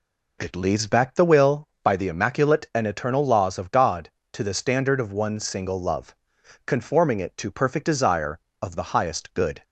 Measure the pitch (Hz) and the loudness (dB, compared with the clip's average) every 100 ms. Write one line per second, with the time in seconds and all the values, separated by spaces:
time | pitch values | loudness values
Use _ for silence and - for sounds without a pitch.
0 | _ _ _ _ 87 87 92 104 107 113 | _ _ _ _ -10 -2 0 0 2 0
1 | 131 - 175 151 139 147 - _ - 98 | 2 2 6 6 6 2 -8 _ 0 0
2 | 95 82 113 139 147 151 - 117 107 101 | -2 0 0 2 2 2 0 -4 -4 -4
3 | 127 135 139 110 95 101 92 131 127 87 | -4 -2 2 2 2 -4 -2 2 2 0
4 | 78 _ _ - 101 95 - 127 135 135 | -10 _ _ -6 -4 -4 -2 0 0 -2
5 | 110 101 107 107 - 101 92 92 87 73 | -2 -4 -4 -4 -6 -6 -4 -4 -2 -4
6 | - _ _ _ _ - - 135 - 147 | -8 _ _ _ _ -16 -4 -4 0 2
7 | 165 104 87 - 101 - 131 160 170 147 | 2 0 -6 -8 -10 -2 -2 0 -2 0
8 | 123 85 76 78 _ _ 101 85 90 120 | 2 2 -2 -8 _ _ -8 -8 -2 -2
9 | 90 78 - - 85 71 _ | -2 -6 -8 -2 -2 -4 _